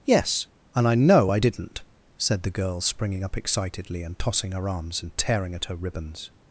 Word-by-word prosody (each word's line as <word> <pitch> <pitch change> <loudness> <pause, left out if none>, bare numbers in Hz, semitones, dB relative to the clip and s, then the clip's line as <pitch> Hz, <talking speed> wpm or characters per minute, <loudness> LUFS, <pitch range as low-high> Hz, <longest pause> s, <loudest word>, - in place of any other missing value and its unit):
"Yes, - - +3 0.3
and 120 -1 +3
I 115 - +4
know 140 - +7
I 100 +2 +2
didn't," 120 +2 -1 0.3
said 100 -5 +1
the 100 - -3
girl, 95 -2 -4
springing 95 -1 -1
up 95 - -7
excitedly 90 -2 -3
and 85 +2 -11
tossing 100 -5 -1
her 95 +1 -4
arms 85 -2 -4
and 80 -2 -13
tearing 95 -7 0
at 85 - -4
her 95 - -8
ribbons. 85 -3 -9
95 Hz, 195 wpm, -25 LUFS, 90-105 Hz, 0.3 s, know